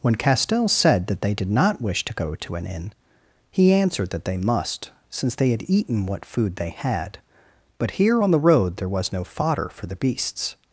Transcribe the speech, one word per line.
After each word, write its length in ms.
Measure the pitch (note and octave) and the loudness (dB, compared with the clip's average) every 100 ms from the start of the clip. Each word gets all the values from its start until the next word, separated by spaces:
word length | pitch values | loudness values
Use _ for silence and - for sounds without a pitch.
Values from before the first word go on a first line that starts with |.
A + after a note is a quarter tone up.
When 140 | B2+ | 2
Castell 520 | A2 - C3 - A#3 A3+ | 2 2 2 0 0 0
said 400 | - E3+ G2+ F2+ | 2 4 4 0
that 140 | F#2+ | -2
they 120 | G2+ | -2
did 160 | G2+ F#2+ | -2 0
not 300 | A2 F#3+ - | 2 2 0
wish 220 | A2 F2 | -4 -4
to 80 | - | -6
go 220 | - D#2+ | -6 -6
to 200 | D#2 - | -6 -8
an 100 | E2+ | -8
inn, 280 | F2+ E2+ F#2 _ _ _ _ _ _ | -6 -8 -10 _ _ _ _ _ _
he 220 | - F#3 | 4 4
answered 360 | G3 F#3+ - F2+ | 6 2 -2 -4
that 140 | F2 | -4
they 120 | - F#2 | -4 -2
must, 520 | G2 A2+ - - - _ _ | 0 0 -2 -10 -14 _ _
since 260 | - B2+ | -4 -4
they 160 | - C3 | 0 0
had 180 | A#2 - | 0 0
eaten 360 | G3 - A2 | 0 0 -2
what 200 | F#2+ G2 | -2 -4
food 300 | - - G#2+ | -4 -2 -2
they 140 | F2+ E2+ | -2 -8
had, 500 | - C3 F#2+ F#2 - _ _ _ _ _ _ | -4 -4 -2 -4 -12 _ _ _ _ _ _
but 140 | A2+ | -6
here 320 | - G#3 A#3 | 2 2 4
on 100 | G3+ | 4
the 80 | D#3+ | 4
road 380 | D#3+ D3 F#2 F2+ | 6 6 4 -2
there 120 | F#2 | -4
was 220 | F#2+ - | -2 -2
no 120 | F#2 | -4
fodder 460 | F2+ - D#3 D3 D#2 | -6 -2 -2 0 -4
for 140 | - F#2 | -8 -10
the 80 | |
beasts. 600 | F#2 C3+ A#2+ - - - - _ | -2 -2 -2 -8 -6 -10 -10 _